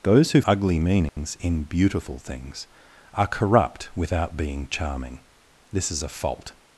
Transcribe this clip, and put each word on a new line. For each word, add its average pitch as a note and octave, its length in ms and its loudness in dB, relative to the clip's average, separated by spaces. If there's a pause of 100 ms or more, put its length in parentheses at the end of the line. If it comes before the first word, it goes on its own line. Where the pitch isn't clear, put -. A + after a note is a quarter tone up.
Those B2 280 6
who D3 100 6
ugly G2 380 2
meanings E2 600 0
in E2 260 -2
beautiful E2 520 0
things B1+ 480 -12 (480)
are G2+ 140 0
corrupt G#2 680 2
without E2+ 420 -2
being C#2 320 -6
charming. C2 540 -8 (520)
This F#2 180 -4
is D#2 100 -6
a D#2 60 -6
fault. - 460 -8 (240)